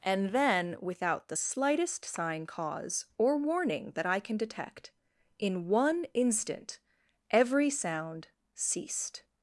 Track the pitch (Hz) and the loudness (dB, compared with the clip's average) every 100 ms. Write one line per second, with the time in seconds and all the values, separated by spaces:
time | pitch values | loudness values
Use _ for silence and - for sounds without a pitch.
0 | 190 190 196 240 277 185 175 165 180 180 | 2 2 2 4 4 4 0 -4 -6 -2
1 | 175 156 - 156 - - 277 302 339 - | 0 0 -2 -6 -4 0 2 2 0 -4
2 | - - 165 160 165 - 156 147 - - | -8 -4 -2 -2 -6 -4 -4 -4 -6 -8
3 | - - 233 294 294 349 320 151 - - | -8 0 2 2 0 0 0 -2 -4 -4
4 | 170 190 - 214 220 - - - - _ | 0 0 0 -4 -4 -6 -10 -12 -20 _
5 | _ _ _ - 202 185 175 214 285 339 | _ _ _ -4 -2 -2 2 4 4 2
6 | 339 - 247 214 - - - - _ _ | -2 2 2 2 -2 -8 -10 -16 _ _
7 | _ _ _ 214 247 277 233 277 180 160 | _ _ _ 4 6 4 2 0 -4 -4
8 | 160 160 - _ _ - - - - - | -6 -10 -14 _ _ -8 -4 -4 -6 -8
9 | - - _ _ | -8 -12 _ _